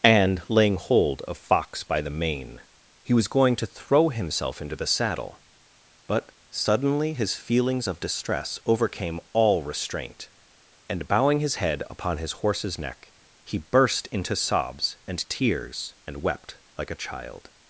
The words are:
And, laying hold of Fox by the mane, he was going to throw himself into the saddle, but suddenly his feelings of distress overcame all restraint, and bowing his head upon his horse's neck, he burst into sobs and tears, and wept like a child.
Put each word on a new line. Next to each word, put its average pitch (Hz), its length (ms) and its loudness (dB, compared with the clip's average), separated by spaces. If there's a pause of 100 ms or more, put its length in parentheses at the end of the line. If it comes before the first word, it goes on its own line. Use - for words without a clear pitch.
And, 98 440 6
laying 107 300 4
hold 87 500 2
of 85 100 -8
Fox - 460 0
by 76 180 0
the 76 80 -6
mane, 73 500 -4 (440)
he 123 100 0
was 113 140 4
going 131 300 4
to 110 100 -4
throw 156 420 2
himself 82 500 -4
into 76 160 -6
the 78 120 -4
saddle, 85 520 -2 (680)
but - 240 -2 (180)
suddenly 139 640 0
his 123 240 -2
feelings 123 540 0
of 87 120 -4
distress - 680 -4
overcame 104 540 0 (140)
all 104 300 4
restraint, - 680 -8 (580)
and 85 200 -4
bowing 139 320 4
his 147 160 -2
head 76 360 -2
upon 87 280 -4
his 78 160 -6
horse's 104 440 -2
neck, 69 340 -10 (320)
he - 140 -4
burst 127 500 2
into 98 280 -2
sobs - 640 -2 (100)
and 90 220 -4
tears, 71 640 -2 (120)
and 73 160 -8
wept - 360 -4 (200)
like 76 120 -6
a - 120 -8
child. 58 480 -12 (200)